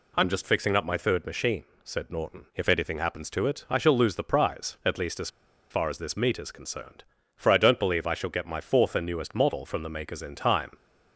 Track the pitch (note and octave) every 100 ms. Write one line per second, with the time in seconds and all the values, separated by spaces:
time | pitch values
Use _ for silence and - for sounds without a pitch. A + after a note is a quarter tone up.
0 | _ - B2+ F#2+ - A2 G#2+ G2+ E2 F2
1 | A2 F2+ - - B2 F#2+ - _ - -
2 | - E2+ D#2+ F2 - - F2+ E2+ D#2+ D#2
3 | E2+ D#2+ D#2 - A#2 C#3+ - C3 D#3 B2
4 | A#2 F#2+ - C#3+ A2 - - - G2 F2+
5 | F2 - F2 _ _ _ _ F#2+ D#2+ D2
6 | D#2+ - B2 - - - - - - -
7 | - _ _ _ A#2 F#2+ A2 B2+ F#2+ E2+
8 | E2 F2 F2+ F2+ F2 D#2 - C3 G#2+ G2
9 | F2 E2 D2+ A2 C#3 C#2 C2+ F2 D#2+ D#2
10 | D#2 D#2+ D2+ C#2+ B2 F#2 C#2+ - _ _
11 | _